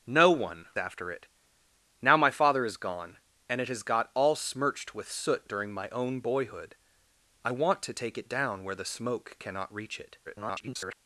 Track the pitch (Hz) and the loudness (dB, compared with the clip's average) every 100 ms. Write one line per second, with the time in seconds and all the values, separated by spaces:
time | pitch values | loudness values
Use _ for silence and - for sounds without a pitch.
0 | - 143 175 156 92 82 82 - 92 - | 2 6 8 6 0 -6 -8 -6 -6 -6
1 | 90 85 - _ _ _ _ _ _ _ | -8 -8 -12 _ _ _ _ _ _ _
2 | 131 156 143 - 147 135 117 98 98 87 | 6 8 6 6 4 4 -2 -4 -6 -6
3 | 85 - _ _ - 127 127 120 - 113 | -10 -16 _ _ -6 -4 -4 -6 0 0
4 | - 131 143 151 - 131 139 - - 107 | 0 2 4 4 -4 0 -2 -2 -10 -10
5 | - - - 135 - 101 104 101 98 120 | -10 -4 0 -2 -2 -6 -4 -6 -6 -4
6 | 127 131 120 131 120 95 80 - _ _ | -4 -2 0 0 -2 -8 -14 -18 _ _
7 | _ _ _ _ 117 123 165 196 - - | _ _ _ _ -6 0 2 0 -4 -6
8 | 120 120 - 123 135 98 95 95 92 - | -6 -6 -6 -2 -2 -4 -6 -6 -8 -6
9 | 117 120 - - 107 95 95 104 110 - | -4 -4 -6 -12 -8 -6 -8 -8 -10 -12
10 | - - - - 104 95 120 127 92 - | -12 -16 -16 -10 -6 -6 -8 -8 -10 -10